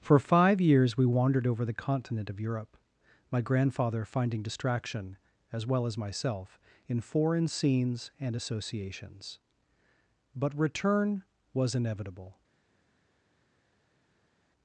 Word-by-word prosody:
For 150 - +8
five 180 - +6
years 130 - +6
we 130 - +5
wandered 125 +1 +3
over 120 -1 0
the 120 0 -3
continent 120 -4 -4
of 105 0 -9
Europe, 110 0 -6 0.6
my 125 - +1
grandfather 125 -2 +1
finding 120 0 -2
distraction, 110 -3 -4 0.4
as 115 0 -5
well 130 -2 +1
as 115 -2 -4
myself, 100 -1 -5 0.3
in 120 -2 -2
foreign 160 +6 +1
scenes 125 -5 0
and 125 -4 -4
associations. 100 -3 -8 1.0
"But 145 +2 -3
return 200 +6 +1 0.3
was 130 -1 0
inevitable. 100 -6 -5
120 Hz, 110 wpm, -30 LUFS, 110-135 Hz, 1.0 s, For